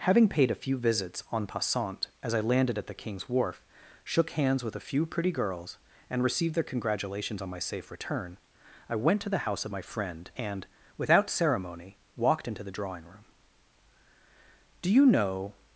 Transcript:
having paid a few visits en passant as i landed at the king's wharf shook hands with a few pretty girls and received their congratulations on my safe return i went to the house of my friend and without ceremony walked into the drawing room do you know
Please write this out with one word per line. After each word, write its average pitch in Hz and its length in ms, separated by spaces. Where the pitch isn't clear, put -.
having 202 280
paid 131 200
a - 60
few 135 220
visits 107 540
en 110 140
passant 98 600
as 120 100
i 117 60
landed 120 400
at 98 80
the - 140
king's 98 280
wharf 120 340
shook - 280
hands 131 320
with 113 120
a 101 120
few 147 180
pretty 170 260
girls 95 460
and 123 140
received 156 320
their 165 80
congratulations 104 760
on 95 120
my 90 80
safe - 320
return 92 480
i 120 60
went 156 260
to - 80
the 185 160
house 104 220
of 101 80
my 98 100
friend 87 560
and 101 300
without 170 320
ceremony 95 680
walked 127 320
into 110 160
the 98 140
drawing 92 280
room 98 200
do 185 100
you 277 140
know 101 480